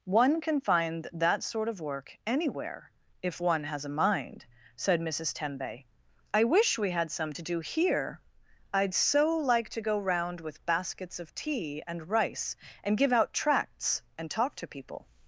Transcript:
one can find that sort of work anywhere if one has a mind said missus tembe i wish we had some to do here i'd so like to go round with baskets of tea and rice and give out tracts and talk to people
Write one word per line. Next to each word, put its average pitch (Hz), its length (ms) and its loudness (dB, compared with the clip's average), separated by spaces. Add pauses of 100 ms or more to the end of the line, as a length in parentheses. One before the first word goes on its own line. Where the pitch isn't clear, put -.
one 254 380 4
can 302 200 0
find 165 520 0
that 170 300 2
sort 220 260 -2
of 202 100 -6
work 143 460 -6
anywhere 156 680 -4 (300)
if 180 180 -4
one 165 260 2
has 147 200 -4
a 143 120 -4
mind 170 460 0 (320)
said 175 240 2
missus 165 320 -4
tembe 139 520 -6 (500)
i 214 100 6
wish 330 360 4
we 202 100 0
had 170 220 0
some 156 220 -4
to 147 100 -8
do 170 180 -2
here 160 640 0 (520)
i'd 196 220 2
so 320 440 2
like 240 320 2
to 226 100 -4
go 214 180 0
round 175 400 0
with 160 260 -10
baskets 180 540 -2
of 170 160 -12
tea 170 500 -4
and 165 220 -8
rice 190 480 -2 (260)
and 208 160 0
give 262 140 4
out 233 220 4
tracts - 680 0 (160)
and 165 140 -6
talk 247 240 0
to - 120 -8
people - 420 -12 (180)